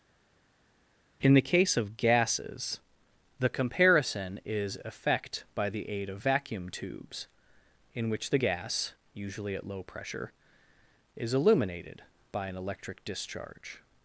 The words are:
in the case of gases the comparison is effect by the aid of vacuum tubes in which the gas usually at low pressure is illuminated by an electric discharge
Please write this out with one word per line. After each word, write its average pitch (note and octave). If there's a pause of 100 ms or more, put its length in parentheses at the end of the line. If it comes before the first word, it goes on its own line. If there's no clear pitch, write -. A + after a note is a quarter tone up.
(1200)
in C#3
the C3+
case F3
of A2
gases - (600)
the B2
comparison B2+
is G2+
effect - (100)
by G#2
the G2+
aid G2+
of G2
vacuum G#2+
tubes - (680)
in A#2
which A2
the C#3+
gas G2+ (220)
usually G2+
at F#2+
low G2
pressure - (840)
is A#2+
illuminated C3 (280)
by G2
an F#2
electric F#2
discharge - (260)